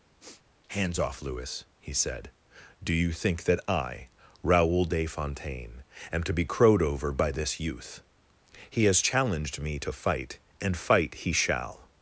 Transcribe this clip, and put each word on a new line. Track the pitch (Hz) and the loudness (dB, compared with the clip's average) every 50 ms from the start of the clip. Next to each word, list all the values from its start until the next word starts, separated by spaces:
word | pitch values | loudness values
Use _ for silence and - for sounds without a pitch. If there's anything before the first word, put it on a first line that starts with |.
| _ _ _ _ - - - - _ _ _ _ _ _ | _ _ _ _ -20 -20 -20 -20 _ _ _ _ _ _
"Hands | - 101 98 87 85 | -2 0 0 0 0
off, | 87 76 67 67 - | 0 -2 -2 -2 -6
Louis," | 69 69 64 62 64 - - - - _ _ _ | -8 -8 -6 -6 -8 -10 -10 -12 -14 _ _ _
he | - - 71 | -12 -6 -4
said. | - - 71 62 62 - - _ _ _ _ - - - - - _ - | -2 -2 -2 -4 -8 -10 -14 _ _ _ _ -20 -20 -20 -20 -20 _ -2
"Do | - 82 | 0 2
you | 82 85 87 | 2 2 0
think | 85 - - 101 85 80 - | 0 0 0 -2 -2 0 2
that | - 90 - - | 2 2 2 2
I, | - 95 80 64 62 62 - - - _ _ - - - - | -2 0 0 0 -4 -8 -12 -16 -20 _ _ -20 -20 -20 -6
Raoul | - 85 90 87 85 82 87 90 92 | 2 4 6 6 6 4 2 2 2
de | 82 87 82 80 | 2 0 -2 -2
Fontaine, | 78 - 76 73 71 71 - - 76 65 62 60 57 57 64 - _ - - - - | -2 -4 -6 -6 -6 -6 -8 -8 -8 -8 -8 -10 -14 -14 -18 -18 _ -20 -18 -10 -4
am | - 85 85 | -4 -4 -2
to | - 90 | 0 0
be | 85 82 | -2 -2
crowed | - - - 120 110 107 95 | -2 4 6 8 8 8 6
over | 82 73 73 67 71 71 | 4 2 0 -2 -4 -4
by | 69 67 80 76 | 0 0 0 0
this | 69 69 76 - - - | 0 -4 -4 -6 -6 -4
youth? | 78 80 64 58 - - - - - _ _ _ _ _ _ _ _ _ - - - - | -4 -6 -6 -6 -12 -16 -18 -18 -20 _ _ _ _ _ _ _ _ _ -20 -20 -20 -4
He | - 117 107 | 0 4 4
has | 101 92 - | 6 6 4
challenged | - - - 127 135 120 90 76 76 71 - - | 2 2 2 2 2 2 0 0 -2 -4 -4 -4
me | 73 76 76 71 | -4 -4 -4 -4
to | - - - | -4 -6 -6
fight, | - - 95 80 67 65 - - - _ _ _ _ | -2 0 0 0 0 -4 -10 -14 -18 _ _ _ _
and | - 98 90 | -2 -2 -2
fight | 82 - - 113 98 80 69 - | -2 2 4 4 4 4 0 -6
he | - - 90 80 | -6 -4 0 0
shall." | - - - 73 62 62 55 - - - _ _ _ | 0 2 0 0 -2 -4 -8 -12 -16 -20 _ _ _